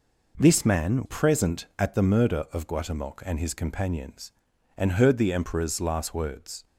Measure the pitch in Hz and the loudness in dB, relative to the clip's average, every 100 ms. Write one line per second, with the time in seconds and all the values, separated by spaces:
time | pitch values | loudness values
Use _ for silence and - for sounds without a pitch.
0 | _ _ _ - 147 - 113 92 80 127 | _ _ _ 4 4 6 2 2 2 -2
1 | - - 151 156 90 82 - - 98 - | -4 0 0 2 0 -2 -10 -4 -2 2
2 | 95 107 120 82 - 85 78 78 80 78 | 2 4 2 0 -4 -8 -4 -6 -4 -6
3 | 71 - 92 80 82 - 82 - 95 82 | -6 -10 -6 -4 -4 -4 -6 -4 -4 -4
4 | 65 - - _ _ _ _ - 95 90 | -8 -16 -20 _ _ _ _ -4 -2 4
5 | 131 120 104 87 85 82 82 - 85 80 | 4 4 2 0 -2 -2 -2 -2 -2 -2
6 | - 85 78 65 - - _ | -4 -6 -6 -8 -14 -16 _